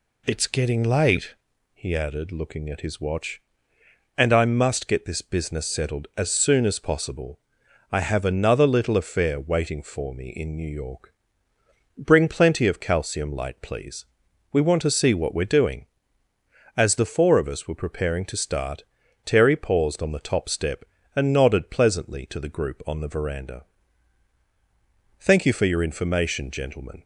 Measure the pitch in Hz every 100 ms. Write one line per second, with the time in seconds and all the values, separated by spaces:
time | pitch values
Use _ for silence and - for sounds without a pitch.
0 | _ _ - 110 - 135 123 117 117 131
1 | 151 90 - _ _ _ _ _ 92 82
2 | 73 76 85 82 80 80 76 73 78 -
3 | 76 80 - - _ _ _ _ _ _
4 | _ - 123 117 117 120 127 120 - 107
5 | - 82 - 92 80 80 - - 76 73
6 | 71 - 92 - - 139 113 - - 78
7 | - 65 65 - _ _ _ _ _ 98
8 | 87 104 98 92 107 123 147 123 113 104
9 | - - 85 71 76 82 82 76 - -
10 | 69 64 64 - 78 78 80 73 65 65
11 | - _ _ _ _ _ _ _ _ -
12 | 143 156 160 - 170 156 113 - - 85
13 | - 82 73 69 65 - - 62 50 -
14 | - _ _ _ _ 139 151 170 147 -
15 | 143 92 78 - 95 147 98 65 - _
16 | _ _ _ _ _ _ _ - 110 -
17 | 113 - 180 135 71 69 - 82 90 -
18 | 90 85 95 - - 73 67 71 _ _
19 | _ _ - 110 123 151 - 90 76 -
20 | 80 76 - 92 - - 76 67 - _
21 | _ - 139 139 131 104 - - 117 90
22 | - 71 64 - 73 - 71 - - 76
23 | 76 78 76 69 64 62 _ _ _ _
24 | _ _ _ _ _ _ _ _ _ _
25 | _ _ - 190 139 - 98 85 82 -
26 | 87 87 85 - 67 - 65 71 64 -